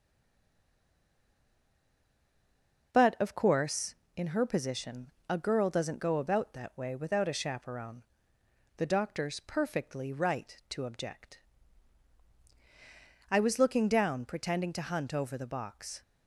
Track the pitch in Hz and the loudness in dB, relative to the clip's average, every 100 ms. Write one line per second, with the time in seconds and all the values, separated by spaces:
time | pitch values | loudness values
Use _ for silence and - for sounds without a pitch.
0 | _ _ _ _ _ _ _ _ _ _ | _ _ _ _ _ _ _ _ _ _
1 | _ _ _ _ _ _ _ _ _ _ | _ _ _ _ _ _ _ _ _ _
2 | _ _ _ _ _ _ _ _ _ 254 | _ _ _ _ _ _ _ _ _ 6
3 | 240 - 208 - 214 139 151 - - - | 6 4 -2 4 4 4 2 -4 -8 -12
4 | _ - 175 185 247 180 131 127 - 123 | _ -6 -4 0 2 0 0 -6 -8 -12
5 | 127 _ - 175 202 220 190 170 156 - | -14 _ -4 -2 2 2 4 2 -2 -2
6 | 170 156 143 202 - 131 123 - 127 131 | 0 0 2 0 0 -8 -12 -8 -6 -6
7 | 160 202 185 143 151 127 - 123 117 120 | -2 0 0 -2 -4 -6 -8 -10 -10 -14
8 | _ _ _ _ _ _ _ - 160 190 | _ _ _ _ _ _ _ -6 0 0
9 | 208 - 147 - - - 294 156 - 135 | 0 -4 -4 -6 -6 -2 0 -2 -4 -8
10 | 135 135 180 139 - - _ - 123 113 | -8 0 0 0 -6 -20 _ -8 -8 -6
11 | 117 - - - _ _ _ - _ _ | -10 -10 -20 -20 _ _ _ -20 _ _
12 | _ - _ _ - _ _ - - - | _ -20 _ _ -20 _ _ -20 -20 -20
13 | - _ - 196 220 226 262 247 214 226 | -20 _ 2 4 4 4 4 4 4 4
14 | 196 131 123 165 - 175 180 165 147 175 | 4 -2 -4 -6 -2 0 -2 -4 -4 -4
15 | 135 151 131 131 123 131 107 - - - | -2 -2 -4 -6 -6 -6 -8 -12 -14 -14
16 | _ _ | _ _